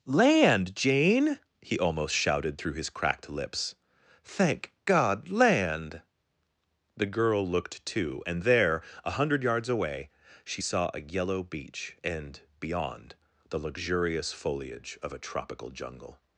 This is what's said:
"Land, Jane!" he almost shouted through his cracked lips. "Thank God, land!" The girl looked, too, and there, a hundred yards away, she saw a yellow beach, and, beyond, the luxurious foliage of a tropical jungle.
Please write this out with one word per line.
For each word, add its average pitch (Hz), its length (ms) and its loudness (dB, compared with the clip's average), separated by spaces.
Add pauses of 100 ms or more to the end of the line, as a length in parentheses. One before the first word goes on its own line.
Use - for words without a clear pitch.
"Land, 139 680 6
Jane!" 202 640 4 (220)
he - 160 -4
almost 80 380 0
shouted 73 420 0
through 76 180 -4
his 76 160 -6
cracked - 400 -2
lips. - 460 -6 (480)
"Thank - 500 0 (120)
God, 139 440 2
land!" 90 720 2 (960)
The 110 100 0
girl 104 420 2
looked, - 380 -2
too, 78 400 -4
and 87 180 -4
there, 101 380 4 (220)
a 87 80 -4
hundred 143 320 0
yards 117 260 0
away, 76 400 -4 (340)
she - 180 -8
saw 90 340 -2
a 78 80 -8
yellow 92 420 -2
beach, - 600 -12
and, 78 360 -6 (200)
beyond, 80 560 -6 (340)
the 78 100 -2
luxurious 85 720 -2
foliage 67 680 -8
of 73 120 -8
a 71 60 -14
tropical - 500 -10
jungle. 64 500 -12 (180)